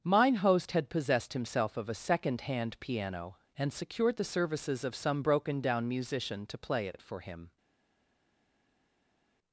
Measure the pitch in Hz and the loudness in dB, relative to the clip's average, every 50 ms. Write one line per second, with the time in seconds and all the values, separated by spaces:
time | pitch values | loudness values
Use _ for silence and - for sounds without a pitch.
0 | _ 175 190 208 247 277 262 202 180 202 185 180 - - - 170 147 - - 165 | _ 4 6 6 6 6 4 6 6 6 6 6 4 2 0 0 0 2 -2 -2
1 | 139 123 135 120 - - - 131 120 - - 131 110 107 - 127 107 110 110 - | 2 4 2 2 2 -2 -4 -4 -4 0 0 0 0 2 0 -6 -4 -4 -6 -6
2 | - - 175 165 - 151 127 117 - - 135 120 117 113 - _ - - 123 110 | 0 0 0 2 2 -2 -2 -2 -4 -4 -4 -2 -2 -4 -6 _ -6 -4 -2 -2
3 | 98 95 92 87 85 92 98 _ _ _ _ - 139 143 - - 170 _ - - | -2 -2 -4 -6 -8 -10 -12 _ _ _ _ -4 -4 -4 -2 -6 -10 _ -2 0
4 | 226 233 233 - - - - 180 175 160 156 139 - - 135 120 - 127 113 - | 0 0 2 0 -6 -2 0 0 0 0 -2 -4 -2 -2 -2 -2 -2 -6 -6 -2
5 | - 151 143 143 131 156 147 147 - 147 143 139 127 131 120 117 117 120 123 127 | -2 0 0 2 2 4 2 2 2 -2 -4 -2 0 0 0 0 0 -2 -2 -4
6 | 127 - 147 127 - - 107 101 104 - - - - - 143 120 104 95 - - | -2 -2 -4 -4 -4 -6 -8 -8 -8 -10 -12 -14 -6 -4 -2 -2 -2 -4 -8 -12
7 | - - 113 92 82 98 87 85 85 85 _ _ _ _ _ _ _ _ _ _ | -12 -12 -12 -10 -10 -10 -12 -12 -14 -16 _ _ _ _ _ _ _ _ _ _
8 | _ _ _ _ _ _ _ _ _ _ _ _ _ _ _ _ _ _ _ _ | _ _ _ _ _ _ _ _ _ _ _ _ _ _ _ _ _ _ _ _
9 | _ _ _ _ _ _ _ _ _ _ | _ _ _ _ _ _ _ _ _ _